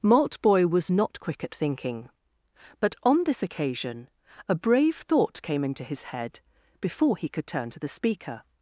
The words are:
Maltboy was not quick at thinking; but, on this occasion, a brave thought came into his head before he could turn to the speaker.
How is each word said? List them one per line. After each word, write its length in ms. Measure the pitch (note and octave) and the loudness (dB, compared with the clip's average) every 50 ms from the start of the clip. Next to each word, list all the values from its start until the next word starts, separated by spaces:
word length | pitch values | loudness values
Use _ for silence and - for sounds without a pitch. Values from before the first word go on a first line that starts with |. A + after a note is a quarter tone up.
| - | 6
Maltboy 640 | G#3 A#3 C4+ D4 - - - - A3 G3 F#3 F3+ E3+ | 6 6 6 6 2 -4 2 4 4 6 6 4 4
was 220 | E3+ F3+ E3 - | 2 0 2 2
not 300 | F3+ F#3+ A3 - - - | 2 2 2 0 -4 -8
quick 240 | - - D#3+ - - | -8 -8 -6 -6 -8
at 100 | - - | -10 -6
thinking; 560 | - D#3 D3 C#3 - - B2+ A#2+ A2+ A2+ - _ _ _ _ _ _ _ _ _ _ - - - _ | -4 -2 -2 -2 -4 -6 -6 -6 -8 -12 -16 _ _ _ _ _ _ _ _ _ _ -20 -20 -6 _
but, 160 | - G3+ - _ - | -2 -2 -2 _ 2
on 220 | A#3+ C#4+ E4+ F4+ | 4 4 4 2
this 180 | E4 C4 - - | 0 -2 -2 -4
occasion, 640 | F3 - - D3+ C3+ B2 - - B2+ A#2 A#2+ A#2+ _ _ _ _ _ - - - | -8 -4 -4 -4 -4 -4 -4 -8 -8 -8 -10 -16 _ _ _ _ _ -20 -16 -4
a 80 | - F#3 | -2 -2
brave 400 | E3 - A3+ A#3 C4 D4 D#4+ D#4+ | -2 2 2 4 4 4 2 0
thought 460 | - - - D#4+ C#4+ - - _ - | -2 -2 0 2 2 2 0 _ -10
came 220 | - - D3+ C#3+ C#3+ | -6 -4 -2 -2 -2
into 200 | C3+ C3+ - C3 | -2 -4 -6 -6
his 200 | - D3+ - - | -8 -8 -8 -8
head 360 | - - B2 A#2 A#2+ - - _ _ _ _ _ _ _ _ | -10 -8 -8 -8 -8 -10 -14 _ _ _ _ _ _ _ _
before 380 | - F3+ - - D#4 D4 G3 | -6 -6 0 2 2 2 2
he 100 | - - | 0 -4
could 180 | - - E3+ - | -6 -4 -6 -6
turn 240 | - - C#3+ A#2+ A#2 | -4 -4 -4 -4 -6
to 100 | - C#3+ | -8 -8
the 80 | D3+ | -8
speaker. 560 | C#3 - - - A3+ G#3+ _ - - A#2+ - _ _ _ _ | -10 -6 -2 0 0 0 _ -6 -12 -12 -12 _ _ _ _